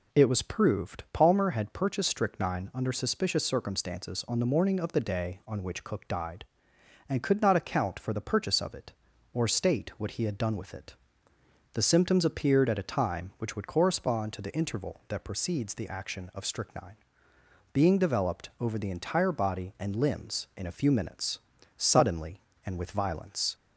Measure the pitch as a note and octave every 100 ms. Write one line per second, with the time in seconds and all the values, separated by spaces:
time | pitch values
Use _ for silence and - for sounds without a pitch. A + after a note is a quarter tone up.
0 | _ - B2+ B2 - - G3+ F#2+ F2 -
1 | - - D#3+ G3 G3 A#2 G#2 - G3 -
2 | F#3+ - A2 - F#2 F2+ G2 B2+ B2+ -
3 | B2 - F#3 D#3+ - B2+ - G2 - F2
4 | - F#2 - A#2+ A#2+ D3 F#3+ F#3+ E3 D3+
5 | A#2 F2+ F2 F2+ - G#2+ F#2 - - G#2
6 | - F2+ E2 E2+ - _ _ _ _ -
7 | - C3 - G3+ G#3+ F3+ - E3 G#2 -
8 | - G#2 - G#3+ - - - - - _
9 | _ _ _ B2 A#2 - F#3 C3 - -
10 | G#2 - A2 G2+ A2 G#2 - - - -
11 | _ _ _ _ _ _ _ - - E3+
12 | F3+ F#3 E3 - D3 C3+ B2+ G#2 - -
13 | A#2+ E2+ F#2 _ A2 - - D#3 F3+ -
14 | - A#2 G#2+ - G2+ D#3 D#3+ G#2 F#2 -
15 | _ G2+ - G2 - E3+ G#2 - G#2+ F#2+
16 | - - F2+ G2 - - - - F#2 G#2
17 | _ _ _ _ _ _ _ C3+ E3 F#3+
18 | F3+ A2+ F#2 E2+ - _ A#2+ G#2+ G2 F2+
19 | - E3 F#3 D3 G2 F#2 F#2 - G2+ G#2
20 | C#3+ F2+ A2 - - - F2 - C#3+ B2+
21 | E2 - - - _ _ - _ - -
22 | B2+ E2+ D#2+ G2 _ _ - F2+ F2 G2+
23 | G2 E2 F#2+ - - - _